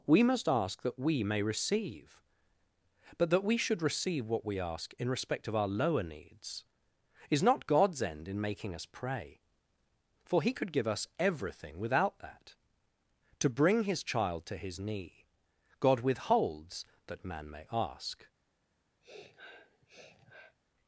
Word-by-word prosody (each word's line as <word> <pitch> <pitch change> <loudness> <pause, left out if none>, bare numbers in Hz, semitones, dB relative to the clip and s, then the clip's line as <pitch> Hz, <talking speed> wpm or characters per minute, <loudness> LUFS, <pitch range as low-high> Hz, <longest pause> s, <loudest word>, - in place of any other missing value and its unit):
We 155 +10 +9
must 250 -1 +3
ask 95 +1 +1
that 125 0 -4
we 145 -3 +1
may 105 0 0
receive; 110 - -2 1.0
but 170 - +4
that 180 +3 +4
we 220 +3 +3
should 220 -6 +1
receive 150 -3 0
what 115 0 -1
we 100 -3 -3
ask 85 -2 -6
in 125 +1 -3
respect 130 - -3
of 110 - -4
our 105 -2 +2
lower 125 +11 +1
needs, 80 -4 -11 0.6
is 150 +1 +3
not 250 +4 +5
God's 155 0 +5
end 80 -2 -4
in 100 +2 -4
making 105 -1 -4
us 80 - -9
pray, 130 -3 -7 0.8
for 175 -2 +3
he 235 - +2
could 200 -8 -5
give 130 -6 +1
us 110 -1 -1
everything 135 - -2
without 115 +4 +2
that: - - -17 0.8
to 145 - +3
bring 170 - +5
his 195 -5 -1
child 85 -9 -2
to - - -7
his 95 -2 -9
knee, 100 -3 -8 0.5
God 130 -1 +6
withholds 90 -10 +1 0.2
that - - -11
man 80 -5 -9
may 75 +1 -15
ask. 115 -4 -4
115 Hz, 145 wpm, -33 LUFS, 95-160 Hz, 1.0 s, We